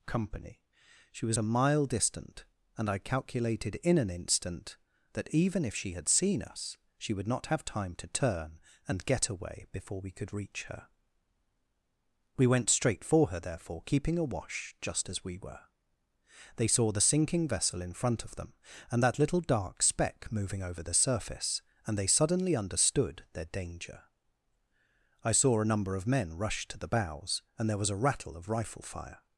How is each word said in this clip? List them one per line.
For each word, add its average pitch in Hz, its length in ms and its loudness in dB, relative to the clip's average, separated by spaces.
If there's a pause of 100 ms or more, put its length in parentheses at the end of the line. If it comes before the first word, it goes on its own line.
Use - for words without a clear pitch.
Company. - 580 -6 (480)
She - 140 -6
was 113 140 2
a 113 60 2
mile 135 420 4
distant, - 600 -4 (320)
and 107 120 0
I 98 80 0
calculated 117 760 -2
in 175 220 4
an 110 120 2
instant - 680 -4 (360)
that - 160 -4
even 175 360 2
if 98 100 -4
she 95 160 -6
had 87 160 -6
seen 180 340 2
us - 360 -10 (200)
she - 160 -4
would 98 140 -2
not 123 200 -2
have - 180 -2
time 95 300 -4
to - 120 -12
turn 80 540 -2 (260)
and 95 180 -4
get - 220 2
away - 460 -8
before 95 260 -8
we 95 120 -8
could - 200 -8
reach 101 380 -8
her. - 180 -12 (1500)
We 127 100 8
went 123 220 4
straight - 340 2
for 156 240 6
her, 87 140 -4
therefore, 85 440 -8
keeping 156 320 0
awash - 640 -6
just - 300 -6
as - 140 -8
we 90 140 -6
were. - 280 -14 (880)
They 113 120 2
saw 110 260 4
the 104 80 0
sinking 156 440 4
vessel 90 360 -2
in 90 100 -6
front 120 320 0
of - 120 -12
them - 180 -10 (360)
and 120 140 2
that 123 160 2
little 165 220 4
dark 110 400 0
speck - 500 0
moving 98 320 -2
over 87 180 -6
the 85 120 -6
surface, - 680 0 (240)
and 107 120 0
they 98 100 0
suddenly 180 480 4
understood 92 800 0
their 82 120 -6
danger. 87 580 -10 (1200)
I 113 100 2
saw 117 260 6
a 107 60 4
number 101 300 2
of 95 120 -2
men 98 300 0
rush - 320 -4
to - 80 -10
the 87 100 -8
bows, 82 540 -2 (160)
and 110 120 0
there 107 80 0
was 101 120 0
a 98 80 -2
rattle 107 400 0
of 87 100 -12
rifle 110 340 -4
fire. - 420 -12 (140)